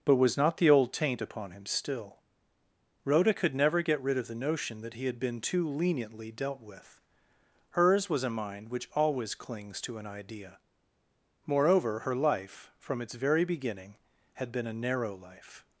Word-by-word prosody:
But 140 - +7
was 125 -2 +4
not 155 +4 +3
the 165 - +6
old 135 -4 +7
taint 130 -7 0
upon 105 -3 -7
him 100 +2 -16
still? 115 -2 -3 0.9
Rhoda 165 +10 +5
could 175 -8 0
never 150 +5 +4
get 155 -4 +1
rid 135 0 0
of 125 - -2
the 115 - -8
notion 130 -4 -3
that 115 +1 -10
he 130 +3 -6
had 125 -2 -3
been 120 -2 -3
too 175 +7 0
leniently 125 -9 -2
dealt 135 +3 -5
with. 105 -3 -18 0.7
Hers 190 +3 +5
was 145 -5 0
a 130 - 0
mind 105 -1 -7
which 125 0 -5
always 150 -8 +1
clings 105 -5 -9
to 120 - -6
an 105 -1 -10
idea. 100 -1 -12 0.9
Moreover, 145 - +3
her 130 +2 -2
life, 125 -9 -1
from 130 -4 -5
its 120 - -8
very 145 +7 +2
beginning, 110 - -5 0.4
had 130 -2 -7
been 120 -1 -3
a 115 - -6
narrow 120 -2 -2
life. 90 0 -19
125 Hz, 180 wpm, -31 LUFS, 110-150 Hz, 0.9 s, But